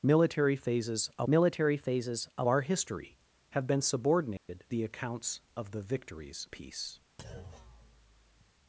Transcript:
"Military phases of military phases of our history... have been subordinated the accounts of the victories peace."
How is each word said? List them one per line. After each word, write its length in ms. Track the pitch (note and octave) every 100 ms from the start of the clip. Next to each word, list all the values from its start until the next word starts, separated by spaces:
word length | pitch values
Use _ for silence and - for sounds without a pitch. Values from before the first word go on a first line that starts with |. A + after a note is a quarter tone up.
"Military 520 | C3 D#3 E3 - C#3+
phases 560 | C#3 - A#2+ A2 A2 - -
of 100 | B2
military 500 | D#3+ F3 E3+ D3+ D3
phases 540 | C3 B2+ A#2 A#2 - -
of 100 | B2
our 160 | C3+
history... 560 | C3+ F#3 - F2 C#2 - _ _ _
have 160 | C#3+ C3
been 160 | C#3+
subordinated 840 | - C3 B2+ E3+ C3+ G2 - F2+ -
the 160 | A#2
accounts 560 | A2 - B2 A#2 - - _ -
of 160 | G#2
the 100 | G#2+
victories 680 | G2 B2+ - D#2 D2 - -
peace." 480 | - C2 - - - _ - - - - - - - - _ _ _ _ _ _ _